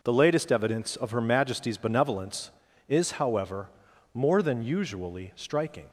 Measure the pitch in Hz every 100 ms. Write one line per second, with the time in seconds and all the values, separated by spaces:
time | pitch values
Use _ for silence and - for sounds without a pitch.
0 | - 120 160 165 - 117 107 113 107 -
1 | 117 120 113 123 131 117 123 104 113 117
2 | 143 98 95 - - _ _ _ - 147
3 | 175 - 139 110 95 98 101 - _ _
4 | _ 117 139 190 160 120 113 180 170 98
5 | 90 87 92 - - 147 156 - 98